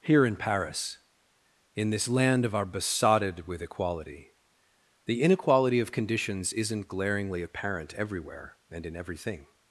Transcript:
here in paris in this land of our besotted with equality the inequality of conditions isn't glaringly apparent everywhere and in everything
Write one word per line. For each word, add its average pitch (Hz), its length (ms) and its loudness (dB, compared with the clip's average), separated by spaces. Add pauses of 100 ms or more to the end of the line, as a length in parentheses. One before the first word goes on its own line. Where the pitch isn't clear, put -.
here 147 220 8
in 110 100 0
paris 95 600 -4 (760)
in 107 160 0
this 107 160 -2
land 127 360 4
of 107 120 -2
our 101 100 0
besotted 95 800 2
with 87 160 -8
equality 82 680 -6 (760)
the 120 160 -2
inequality 131 580 4
of 113 120 -2
conditions 107 640 -2
isn't 107 340 -2
glaringly 98 560 -2
apparent 85 500 -6
everywhere 85 640 -8 (140)
and 82 160 -10
in 82 80 -8
everything 87 500 -8 (240)